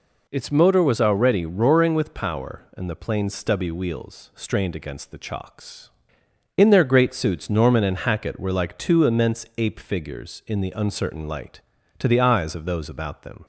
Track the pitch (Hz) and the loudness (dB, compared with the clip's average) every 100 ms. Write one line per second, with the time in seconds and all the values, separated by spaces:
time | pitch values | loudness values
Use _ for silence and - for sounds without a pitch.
0 | _ _ _ 139 - 147 180 185 160 113 | _ _ _ -8 -2 4 4 6 2 4
1 | 110 98 123 104 82 90 120 160 165 160 | 2 4 2 2 -2 0 2 4 2 0
2 | 151 - 92 76 67 - _ - 90 82 | -4 -6 -6 -6 -8 -14 _ -10 -8 -6
3 | - 107 101 - - 101 90 82 92 73 | -4 -2 -2 -4 -2 -2 -2 -4 -4 -6
4 | - - - - - 110 95 80 73 71 | -10 -18 -20 -18 -4 -2 -2 -4 -10 -12
5 | - 76 - - - - - - - _ | -14 -14 -10 -10 -12 -20 -20 -20 -20 _
6 | _ _ _ _ _ - 214 202 135 131 | _ _ _ _ _ 4 6 6 6 4
7 | 127 - 113 85 - 107 120 120 98 90 | 4 0 -2 -2 -2 2 4 4 2 -2
8 | - 107 - - 92 92 90 - - 165 | -2 -2 -4 -6 -2 -2 -2 -6 2 4
9 | 143 113 117 113 - - 110 - - 92 | 4 4 0 0 -8 -4 -4 -4 -6 -6
10 | 76 62 - - - 104 95 107 104 - | -6 -12 -12 -16 -6 -4 -4 -2 -4 -2
11 | 92 78 76 73 - - _ _ _ _ | -4 -6 -8 -8 -10 -20 _ _ _ _
12 | 123 120 127 110 82 85 82 85 78 69 | 2 4 4 2 0 -6 -4 -4 -6 -8
13 | 76 - - 82 | -10 -10 -16 -16